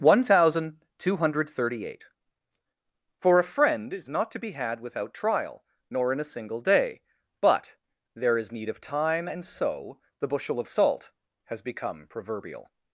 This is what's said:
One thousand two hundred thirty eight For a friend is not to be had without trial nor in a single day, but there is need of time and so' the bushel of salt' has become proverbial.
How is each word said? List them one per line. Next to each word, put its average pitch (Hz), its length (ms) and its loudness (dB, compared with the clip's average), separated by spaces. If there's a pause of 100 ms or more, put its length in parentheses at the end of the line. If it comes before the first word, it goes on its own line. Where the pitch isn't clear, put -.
One 185 220 8
thousand 165 600 4 (140)
two 190 200 0
hundred 151 300 0
thirty 120 320 -2
eight 85 260 -10 (1120)
For 180 180 6
a 175 60 6
friend 143 500 0
is 180 160 -12
not 180 220 -2
to - 80 -10
be 214 140 -10
had 120 260 -4
without 113 340 -8
trial 151 500 -2 (280)
nor 127 200 0
in 135 80 -2
a 151 120 -6
single 113 280 -8
day, 123 420 2 (380)
but - 360 2 (400)
there 117 240 2
is 110 120 -6
need 110 160 -8
of 107 140 -8
time 160 460 -2
and 175 180 -10
so' 120 540 -6 (200)
the 139 80 -2
bushel 135 320 -2
of 113 80 -6
salt' - 460 0 (360)
has 113 140 -8
become 92 460 -10
proverbial. 95 640 -10 (220)